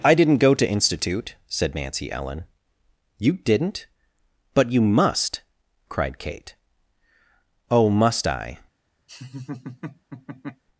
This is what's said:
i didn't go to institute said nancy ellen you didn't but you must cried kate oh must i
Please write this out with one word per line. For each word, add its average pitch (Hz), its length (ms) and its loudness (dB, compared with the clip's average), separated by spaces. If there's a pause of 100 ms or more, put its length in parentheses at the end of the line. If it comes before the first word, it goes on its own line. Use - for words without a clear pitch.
i 156 120 6
didn't 156 220 4
go 135 180 6
to 131 140 0
institute 98 680 -4 (120)
said 73 280 -4
nancy 69 360 -8
ellen 69 340 -8 (720)
you 127 140 2
didn't 156 520 -2 (680)
but 123 160 4
you 123 100 4
must 110 600 0 (480)
cried 67 280 -6
kate - 380 -14 (1120)
oh 117 220 4
must 113 340 2
i 62 360 -6 (2250)